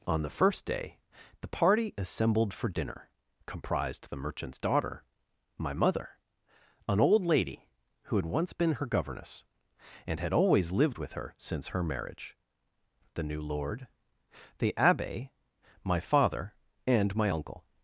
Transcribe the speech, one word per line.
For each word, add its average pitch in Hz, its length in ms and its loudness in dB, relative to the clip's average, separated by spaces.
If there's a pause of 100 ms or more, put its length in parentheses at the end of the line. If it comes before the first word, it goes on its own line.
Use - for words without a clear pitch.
On 78 160 2
the 73 60 -4
first - 360 0
day, - 320 -6 (440)
the - 60 -10
party 208 500 2
assembled 110 560 0
for - 160 -4
dinner - 400 -6 (360)
comprised 71 640 -4
the - 80 -6
merchant's 67 420 -6
daughter, - 440 -2 (540)
my 143 160 -2
mother, - 460 0 (680)
an 101 120 2
old 180 260 4
lady 104 440 0 (340)
who - 120 -2
had 92 100 2
once 123 280 -2
been 165 200 0
her 139 120 -4
governess, 71 580 -4 (640)
and 80 120 -2
had 80 120 -2
always 104 400 2
lived 123 260 2
with 76 160 -8
her - 240 -8
since - 320 -6
her 90 140 -2
marriage, 62 540 -6 (800)
the 80 80 -2
new 76 180 -2
Lord, 76 460 -4 (720)
the 110 180 0
Abbe, 135 540 2 (520)
my 90 160 4
father, 101 560 2 (320)
and 104 280 4
my 107 140 2
uncle. 80 380 -4 (180)